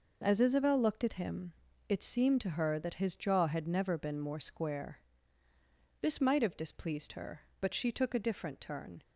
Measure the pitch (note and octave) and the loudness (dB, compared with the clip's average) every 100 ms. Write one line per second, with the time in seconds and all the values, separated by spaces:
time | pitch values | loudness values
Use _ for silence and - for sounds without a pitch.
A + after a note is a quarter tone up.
0 | _ _ G3 G#3 B3 C4+ C#4 C#4 A3+ - | _ _ 2 4 4 4 4 4 2 2
1 | A3+ - F3+ F3 F3 - - _ - G3 | -4 -2 -4 -4 -8 -14 -20 _ -4 0
2 | - A#3+ B3+ C4+ F#3+ D#3 D#3 D#3 E3+ - | 0 2 4 4 0 0 0 0 -4 -2
3 | F#3+ - G3+ F#3+ D#3+ E3 D#3+ F3 F#3+ E3 | -2 0 2 4 4 2 0 0 0 -2
4 | D3+ D3 D3 D3+ - - D#3 C#3+ C3+ C#3 | -2 -4 -4 -4 -6 -2 -4 -2 -6 -12
5 | _ _ _ _ _ _ _ _ _ _ | _ _ _ _ _ _ _ _ _ _
6 | D4+ - C4 D4 G#3+ - D#3+ - E3 D3 | -2 0 2 2 0 -2 -8 -6 -6 -6
7 | - - - D#3 _ _ F#3+ - A#3+ - | -8 -10 -10 -12 _ _ -4 -2 -2 0
8 | B3+ A#3 A3+ G#3 D#3+ - - C#3+ D3 E3+ | -2 0 -2 -4 -8 -10 -8 -8 -8 -16
9 | _ | _